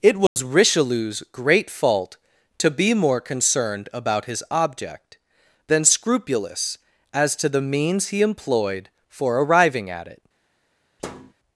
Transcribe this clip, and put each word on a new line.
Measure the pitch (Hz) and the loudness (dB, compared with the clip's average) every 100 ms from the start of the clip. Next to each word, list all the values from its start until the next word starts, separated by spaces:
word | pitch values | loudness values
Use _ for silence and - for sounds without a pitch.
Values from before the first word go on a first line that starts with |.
It | 208 196 | 4 4
was | 190 - | 0 0
Richelieu's | 127 147 226 175 131 120 110 104 - | 0 4 4 2 0 -2 -4 -8 -12
great | - 127 185 - | -4 2 2 2
fault | - 135 101 90 - _ _ _ _ | -2 0 0 -4 -16 _ _ _ _
to | 165 | -2
be | 135 196 | 2 0
more | 226 156 123 | 2 2 0
concerned | - 131 - 139 113 101 101 | -4 -2 0 0 -4 -6 -10
about | 120 113 107 | -8 -2 -2
his | 113 113 - | -4 -10 -6
object | 160 160 131 92 76 _ - _ _ _ _ - | -2 -2 -4 -12 -14 _ -20 _ _ _ _ -2
than | 156 | 2
scrupulous | 156 - 220 247 - 120 92 - - - _ _ _ | 2 2 0 -2 -2 -4 -4 -8 -10 -10 _ _ _
as | 139 147 | -2 -2
to | - 156 | 0 -2
the | 139 | -2
means | 135 143 151 196 190 | -2 -2 0 -2 -2
he | 202 | 0
employed | 214 208 - 120 101 98 95 _ _ | 0 -2 -2 0 0 -6 -12 _ _
for | - 135 120 | -4 -2 0
arriving | 147 170 170 123 95 | 4 6 4 0 -8
at | 87 82 | -12 -14
it. | - _ _ _ _ _ _ _ _ - - - _ _ | -20 _ _ _ _ _ _ _ _ -16 -16 -20 _ _